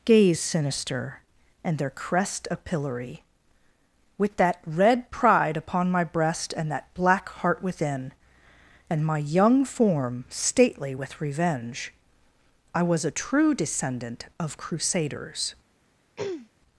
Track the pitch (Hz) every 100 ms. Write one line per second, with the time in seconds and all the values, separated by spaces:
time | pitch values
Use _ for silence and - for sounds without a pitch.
0 | - 220 190 165 - 170 143 - - 131
1 | 127 - _ _ _ _ - 151 139 -
2 | - 180 196 - - 175 - 160 139 120
3 | 123 156 _ _ _ _ _ _ _ _
4 | _ - 202 - 180 - - 156 202 247
5 | - - 233 180 156 156 - 180 180 180
6 | 165 165 160 165 - - 156 147 - -
7 | 180 196 - - 180 - 190 - 147 139
8 | 131 _ _ _ _ _ _ _ _ 160
9 | 156 156 147 170 214 262 262 - 214 151
10 | 123 123 - - - - 247 - 139 131
11 | 135 - 147 139 175 139 117 123 - _
12 | _ _ _ _ _ _ _ 160 175 165
13 | 160 - - 269 311 277 160 - 135 123
14 | 117 120 - _ 156 - - 156 - 185
15 | 151 - 135 - - - _ _ _ _
16 | _ - 403 330 220 _ _